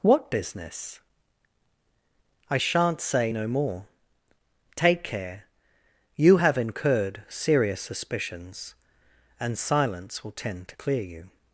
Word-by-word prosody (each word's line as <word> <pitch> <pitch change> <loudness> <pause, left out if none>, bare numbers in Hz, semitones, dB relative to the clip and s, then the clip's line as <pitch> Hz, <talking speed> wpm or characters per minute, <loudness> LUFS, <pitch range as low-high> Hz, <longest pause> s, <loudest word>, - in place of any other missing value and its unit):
"What 250 +9 +5
business?" - - -6 1.5
"I - - +2
shan't 170 -1 +2
say 120 -4 +1
no 110 -1 -3
more." 120 -7 -2 0.9
"Take 175 +1 +4
care! 100 - -8 0.7
you 180 +5 +8
have 160 -6 +4
incurred 110 -3 -1
serious 115 -11 +1
suspicions, 90 +1 -7 0.7
and 120 -2 -3
silence 115 -12 -1
will 105 - -10
tend 95 -4 -8
to - - -16
clear 135 -5 -2
you." 85 0 -14
115 Hz, 110 wpm, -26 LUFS, 95-150 Hz, 1.5 s, you